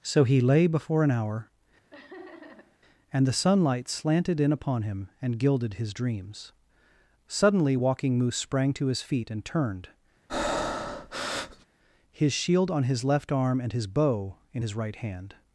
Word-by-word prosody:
So 150 - +5
he 135 0 +5
lay 140 +8 +6
before 160 -1 +1
an 145 - +4
hour, 110 -2 -3 1.6
and 135 -1 +4
the 130 - +1
sunlight 160 - +3
slanted 165 +1 +1
in 145 0 +4
upon 135 -6 -2
him 100 -2 -7
and 120 -3 -3
gilded 130 -6 +1
his 110 -2 -6
dreams. 105 -3 -6 0.8
Suddenly 180 -10 +4
Walking 130 0 +1
Moose 125 -1 +1
sprang 135 0 0
to 140 +1 -3
his 130 -4 -1
feet 120 -6 -4
and 105 -2 -7
turned, 105 - -3 2.2
his 150 -4 +1
shield 180 +6 +2
on 145 -5 +1
his 130 -1 -1
left 145 +1 +1
arm 130 -2 +1
and 120 -2 -5
his 120 -4 -3
bow 100 - 0 0.2
in 120 - -5
his 115 -3 -4
right 110 -2 -5
hand. 95 -4 -10
130 Hz, 150 wpm, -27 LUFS, 110-145 Hz, 2.2 s, lay